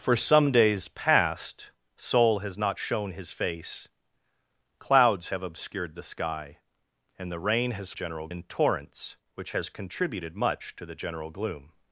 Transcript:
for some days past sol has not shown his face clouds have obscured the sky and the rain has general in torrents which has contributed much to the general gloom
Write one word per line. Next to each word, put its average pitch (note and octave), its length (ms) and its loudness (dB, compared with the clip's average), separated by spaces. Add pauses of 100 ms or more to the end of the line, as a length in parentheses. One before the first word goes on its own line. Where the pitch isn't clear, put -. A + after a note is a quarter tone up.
for B2+ 140 4
some D3 360 6
days G#2+ 360 4
past - 800 0 (260)
sol A2+ 440 4
has F#2+ 180 -6
not G2+ 220 -2
shown G#2 320 -2
his F2 200 -10
face E2+ 560 -6 (920)
clouds A#2 500 4
have F#2 160 -4
obscured F2 500 -8
the D#2 80 -10
sky D#2 580 -6 (580)
and F2+ 120 -6
the E2+ 80 -6
rain A#2 340 0
has F#2+ 200 -8
general D#2+ 380 -8
in F2 160 -8
torrents - 720 -2 (180)
which - 160 -10
has F#2 200 -4
contributed F#2+ 680 -6
much G#2 400 -4
to F2 100 -12
the E2 80 -12
general D#2+ 380 -8
gloom E2 400 -8 (200)